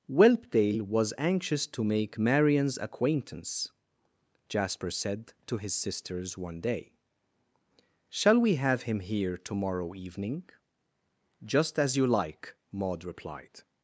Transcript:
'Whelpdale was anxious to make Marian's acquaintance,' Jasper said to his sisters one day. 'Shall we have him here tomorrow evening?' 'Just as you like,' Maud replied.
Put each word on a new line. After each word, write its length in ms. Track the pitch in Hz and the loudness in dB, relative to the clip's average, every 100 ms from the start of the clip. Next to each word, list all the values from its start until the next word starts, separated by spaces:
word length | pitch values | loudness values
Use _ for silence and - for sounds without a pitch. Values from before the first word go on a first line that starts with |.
| - | -2
'Whelpdale 720 | 139 220 240 - 113 104 110 | 6 8 6 2 2 4 2
was 320 | 101 110 107 - | 2 2 2 0
anxious 500 | 156 185 - 147 - | 0 0 0 -2 -2
to 160 | - | -2
make 360 | 107 107 107 107 | 0 2 0 0
Marian's 600 | 110 139 151 143 139 - | 2 4 4 4 0 -2
acquaintance,' 920 | 110 - 127 156 - 78 - - - _ _ _ _ _ _ _ _ | -8 -2 0 0 -4 -12 -10 -10 -10 _ _ _ _ _ _ _ _
Jasper 420 | 107 95 - 90 | -2 -2 -4 -6
said 440 | - 107 101 113 _ - | -4 -4 -6 -10 _ -8
to 120 | 113 | -6
his 160 | 101 | -6
sisters 640 | - 101 - - 90 92 92 | -6 -6 -8 -8 -8 -8 -8
one 220 | 87 82 | -10 -6
day. 320 | 113 101 - _ _ _ _ _ _ _ _ _ _ _ _ | -4 -4 -8 _ _ _ _ _ _ _ _ _ _ _ _
'Shall 300 | - 202 233 | 2 4 6
we 160 | 233 147 | 4 2
have 280 | 135 127 | 2 0
him 180 | - 107 | 0 -4
here 360 | 90 107 95 90 | -2 -2 -2 -4
tomorrow 560 | - 101 98 92 85 | -6 -4 -2 -2 -6
evening?' 500 | 95 92 92 101 156 - _ _ _ _ _ _ _ _ _ | -8 -10 -6 -6 -6 -10 _ _ _ _ _ _ _ _ _
'Just 340 | 110 135 160 - | -2 0 0 0
as 180 | 139 135 | 0 2
you 100 | 131 | 2
like,' 500 | 110 80 - - - _ | 2 0 -8 -18 -20 _
Maud 320 | 98 95 87 | -4 -4 -4
replied. 580 | 90 - 85 71 64 - _ _ | -8 -10 -12 -12 -16 -20 _ _